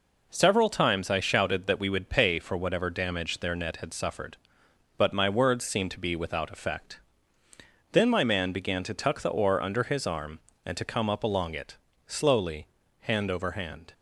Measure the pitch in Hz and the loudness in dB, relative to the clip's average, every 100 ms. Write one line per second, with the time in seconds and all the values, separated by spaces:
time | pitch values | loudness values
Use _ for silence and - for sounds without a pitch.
0 | _ _ _ - 175 214 220 - 143 98 | _ _ _ 4 4 6 2 4 2 2
1 | - 98 - 113 95 95 87 92 98 95 | 2 0 2 2 2 0 0 0 0 -2
2 | 92 - 104 82 - 92 90 90 90 85 | 0 2 4 2 -2 -4 -2 -2 -4 -2
3 | 92 87 82 - 90 85 82 - 82 - | -4 -4 -6 -6 -4 -4 -4 -6 -10 -6
4 | 85 - 76 - _ _ _ _ _ _ | -6 -6 -12 -14 _ _ _ _ _ _
5 | 101 98 98 104 131 123 - 107 92 - | 2 4 2 4 4 2 -2 -2 -2 -4
6 | 90 82 85 85 76 - - 78 _ - | -4 -4 -4 -4 -6 -6 -6 -6 _ -20
7 | _ _ _ _ _ - - _ _ 170 | _ _ _ _ _ -20 -20 _ _ 4
8 | 240 226 127 98 92 95 101 92 92 104 | 6 4 4 2 2 -2 -2 -4 -4 -2
9 | - - - 82 98 98 92 110 120 143 | -2 -2 -2 2 2 2 0 -2 -2 -2
10 | 101 80 76 80 _ _ - 90 - 120 | -2 -6 -8 -14 _ _ -10 -8 -4 -2
11 | 107 104 113 98 85 78 - - _ _ | 0 0 0 0 -2 -6 -12 -18 _ _
12 | _ - 151 123 87 76 - _ _ _ | _ 0 2 2 0 -8 -14 _ _ _
13 | - 110 101 92 92 101 85 80 82 _ | -2 0 0 -2 -4 -6 -8 -12 -18 _